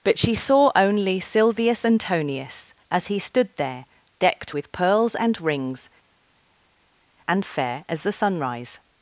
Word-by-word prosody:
But 460 - +3
she 230 - +3
saw 275 +3 +5
only 195 0 +3
Silvius 230 +4 +2
Antonius, 160 -12 -1 0.2
as 180 0 -1
he 205 -1 -2
stood 250 +2 0
there, 130 -3 -5 0.3
decked - - 0
with 145 0 -7
pearls 210 +6 +2
and 230 -3 0
rings, 135 -5 -4 1.4
and 190 +3 +1
fair 125 +3 -5
as 165 -2 -5
the 205 +3 -1
sunrise. 135 - -3
190 Hz, 135 wpm, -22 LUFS, 145-225 Hz, 1.4 s, saw